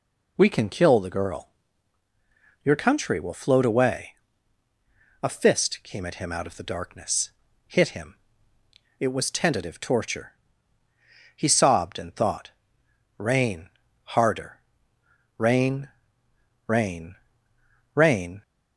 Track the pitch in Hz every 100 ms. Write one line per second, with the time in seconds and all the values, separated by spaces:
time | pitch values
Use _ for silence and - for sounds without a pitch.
0 | _ _ _ - 214 - 104 - 170 117
1 | 92 98 98 76 - _ _ _ _ _
2 | _ _ _ _ _ _ - 147 240 294
3 | - 90 87 82 - 131 127 110 127 80
4 | - _ _ _ _ _ _ _ _ _
5 | _ _ - - 226 - - - - 110
6 | 87 - 87 85 85 - - 90 87 -
7 | - - - _ _ _ _ - 170 -
8 | 78 _ _ _ _ _ _ _ _ _
9 | 135 131 - - 175 117 85 - - 120
10 | - - - _ _ _ _ _ _ _
11 | _ _ - _ 151 - 151 110 85 -
12 | 87 - 107 80 - _ _ _ _ _
13 | _ _ 104 131 123 87 85 _ _ _
14 | - - 113 92 - - _ _ _ _
15 | _ _ _ - 113 127 131 135 139 _
16 | _ _ _ _ _ _ - 113 104 85
17 | 82 95 _ _ _ _ _ _ _ -
18 | 160 107 87 98 _ _ _